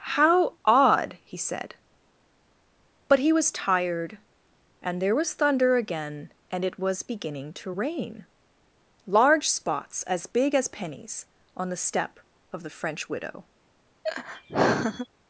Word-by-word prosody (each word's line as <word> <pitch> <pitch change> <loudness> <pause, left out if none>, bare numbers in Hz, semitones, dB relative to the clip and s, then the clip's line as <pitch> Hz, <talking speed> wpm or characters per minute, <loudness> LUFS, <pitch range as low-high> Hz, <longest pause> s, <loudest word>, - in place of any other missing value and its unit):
'How 335 +3 +4
odd!' 250 +6 +5
he - - -14
said. - - -5 1.3
But 275 -1 +7
he 305 +4 +4
was 320 -1 +4
tired 180 0 -1 0.7
and 180 0 -3
there 195 +3 +2
was 310 +5 0
thunder 260 -4 +4
again 155 -10 -4 0.2
and 185 0 -3
it 185 - -4
was 190 0 -2
beginning 155 - -8
to 190 - -9
rain, 245 - -5 0.8
large 265 +11 +6
spots - - -1
as 180 -1 -3
big 275 +4 +1
as 260 -3 +3
pennies 210 +4 -9 0.3
on 185 0 -5
the 180 - -5
step - - -2 0.3
of - - -9
the - - -11
French - - -6
widow. - - -9
210 Hz, 125 wpm, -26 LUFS, 180-275 Hz, 1.3 s, But